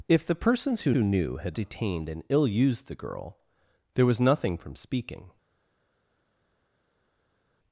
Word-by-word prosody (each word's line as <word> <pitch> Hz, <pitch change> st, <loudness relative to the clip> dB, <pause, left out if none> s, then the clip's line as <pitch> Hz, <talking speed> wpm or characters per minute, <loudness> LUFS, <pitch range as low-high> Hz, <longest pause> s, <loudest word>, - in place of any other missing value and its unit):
If 165 Hz, -1 st, +5 dB
the 170 Hz, -, 0 dB
persons 240 Hz, -, +1 dB
who 135 Hz, -6 st, +2 dB
who 125 Hz, -1 st, +3 dB
knew 95 Hz, -, +1 dB
had -, -, -8 dB
detained 95 Hz, -6 st, -4 dB
and 80 Hz, +1 st, -8 dB
ill 145 Hz, +1 st, +4 dB
used 120 Hz, +2 st, +1 dB
the -, -, -10 dB
girl, -, -, -11 dB, 0.6 s
there 125 Hz, -1 st, +5 dB
was 120 Hz, -1 st, +2 dB
nothing 125 Hz, -, +3 dB
from -, -, -15 dB
speaking. 115 Hz, -7 st, -7 dB
125 Hz, 140 wpm, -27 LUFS, 95-145 Hz, 0.6 s, If